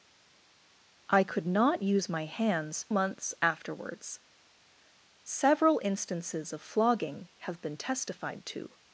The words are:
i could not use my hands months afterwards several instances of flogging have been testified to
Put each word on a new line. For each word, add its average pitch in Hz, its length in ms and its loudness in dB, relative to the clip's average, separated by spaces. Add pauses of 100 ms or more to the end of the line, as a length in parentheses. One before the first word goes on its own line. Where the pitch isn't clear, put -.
(1080)
i 196 140 6
could 190 220 -4
not 214 360 2
use 196 280 2
my 160 160 -4
hands 156 640 -2
months 196 520 0
afterwards - 800 -4 (1000)
several 302 640 4
instances 170 680 -4
of 151 80 -8
flogging 208 680 0 (100)
have - 240 -8
been 151 140 -6
testified - 720 -6
to - 260 -10 (220)